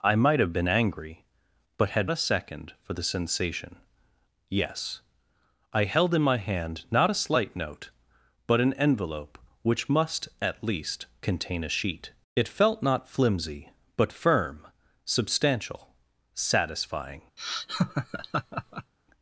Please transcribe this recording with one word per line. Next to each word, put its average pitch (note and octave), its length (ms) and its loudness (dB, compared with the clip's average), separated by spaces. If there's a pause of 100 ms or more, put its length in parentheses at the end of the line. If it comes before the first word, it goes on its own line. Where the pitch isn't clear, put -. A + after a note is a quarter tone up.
I G#2+ 120 4
might C#3 240 6
have F#2 120 4
been F2 160 2
angry, F2+ 580 0 (520)
but G2+ 140 4
had G#2 200 0
a E3 60 0
second D#2 560 -4 (100)
for - 120 -8
the E2+ 80 -4
sensation. E2+ 720 -4 (720)
Yes: - 540 -4 (720)
I G#2+ 100 4
held E3 300 2
in D#3+ 80 4
my C3 160 2
hand F2 520 -4
not D3+ 220 4
a G3+ 120 -4
slight B2 340 0
note, D#2 340 -8 (560)
but A#2 140 4
an B2+ 140 2
envelope, F#2 680 0 (240)
which A2+ 260 0
must, D#3 380 0 (120)
at F#2+ 240 -4
least, G2+ 440 -4 (140)
contain F2 420 -2
a D#2 60 -6
sheet: - 420 -4 (240)
it A#2 120 2
felt G#3+ 360 2
not C3 240 0
flimsy, E2 640 0 (240)
but A2 160 2
firm, D#2+ 560 0 (380)
substantial, - 840 -2 (480)
satisfying. D2+ 840 -2 (2000)